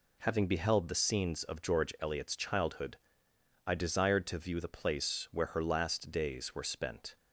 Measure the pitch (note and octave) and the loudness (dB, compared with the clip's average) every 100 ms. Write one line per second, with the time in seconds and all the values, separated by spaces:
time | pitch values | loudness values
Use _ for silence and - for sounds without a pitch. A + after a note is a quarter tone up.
0 | _ _ - A2 F#2+ F#2 A2 G#2+ E2+ - | _ _ 0 2 2 2 4 4 4 0
1 | - G#2+ F2+ D#2+ - D#2 - E2 D2+ - | 2 2 0 -2 -6 -6 2 2 2 -2
2 | D#2 D2+ C2+ - - G2+ E2 - C#2 - | -4 -4 -4 -8 -2 0 0 -2 -8 -8
3 | _ _ _ _ _ _ - F2 F2 F#2+ | _ _ _ _ _ _ -4 0 0 2
4 | G2 G2+ F2+ F2 F2+ E2+ E2 - F2 D2 | 4 4 2 -6 -2 -4 -4 -2 0 0
5 | - - - E2 D#2+ E2 E2 D#2+ E2 - | -2 -4 -4 -2 0 0 2 2 0 -4
6 | E2 E2+ D2+ B1+ - C#2+ C#2+ - C2+ A1 | -2 -2 -2 -4 -8 -6 -8 -4 -6 -6
7 | - - _ | -16 -18 _